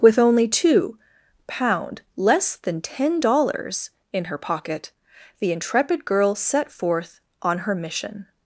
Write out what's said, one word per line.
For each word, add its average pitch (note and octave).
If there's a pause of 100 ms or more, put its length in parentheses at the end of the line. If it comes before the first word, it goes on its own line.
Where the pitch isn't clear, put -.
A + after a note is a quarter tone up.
With A3+
only A#3
two A3+ (500)
pound, G#3 (140)
less A3+
than E3
ten D#4
dollars, C4 (200)
in F#3
her D3
pocket D#3+ (480)
the F#3+
intrepid C#4
girl G3+
set -
forth E3+ (220)
on F3
her G3
mission. E3+ (200)